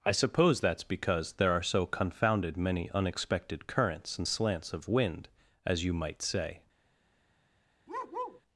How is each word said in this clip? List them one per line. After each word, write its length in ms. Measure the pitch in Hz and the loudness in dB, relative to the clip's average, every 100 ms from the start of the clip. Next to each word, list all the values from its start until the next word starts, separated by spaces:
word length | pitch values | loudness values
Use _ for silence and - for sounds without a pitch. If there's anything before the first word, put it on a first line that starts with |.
I 80 | 104 | 2
suppose 500 | 101 127 - 175 120 | 2 2 4 4 6
that's 220 | 92 85 | 2 0
because 500 | - 95 - 87 80 | -4 -2 0 0 -2
there 180 | - 95 | 2 4
are 100 | 87 | 4
so 240 | 90 101 | 2 0
confounded 720 | 87 - 92 - 113 107 87 80 | 0 -2 -2 2 2 2 0 -2
many 320 | 92 87 92 | 0 0 -2
unexpected 760 | 98 92 - - 92 - 80 - | 0 0 -2 -2 -2 -2 -10 -4
currents 500 | - 110 78 - - | 0 0 -2 -10 -6
and 100 | |
slants 480 | 87 - 110 87 - | -6 -2 0 -2 -4
of 140 | 82 - | -10 0
wind, 420 | 117 107 80 - _ _ _ - | 0 0 -4 -14 _ _ _ -2
as 160 | 87 | 0
you 100 | 90 | 0
might 300 | 85 78 - | -2 -4 -6
say. 400 | - 98 80 85 _ _ _ _ _ _ _ _ _ _ _ _ - 453 - 370 494 508 _ | -4 -4 -4 -10 _ _ _ _ _ _ _ _ _ _ _ _ -12 -10 -8 -8 -8 -12 _